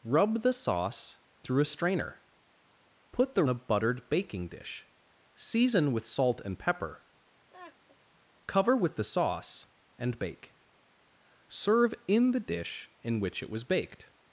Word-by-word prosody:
Rub 200 - +3
the 250 +2 +4
sauce 90 - -2 0.2
through 130 +2 +2
a - - +4
strainer. 170 +5 -1 0.9
Put 265 +2 +1
the - - +5
a 125 - +3
buttered 120 +1 -1
baking 95 - -1
dish, - - -12 0.5
season 225 - +3
with 115 -2 -1
salt 125 +1 +1
and 95 -2 -6
pepper, 175 0 -3 1.4
cover 200 +7 +4
with 170 - 0
the 110 - 0
sauce - - -1 0.3
and 120 -1 -3
bake. - - -8 0.9
Serve 230 +3 +4
in 240 +5 +5
the 255 - 0
dish 85 - -6
in 115 -1 -1
which 95 -3 -3
it - - -9
was 110 +1 -5
baked. - - -2
145 Hz, 135 wpm, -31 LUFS, -, 1.4 s, the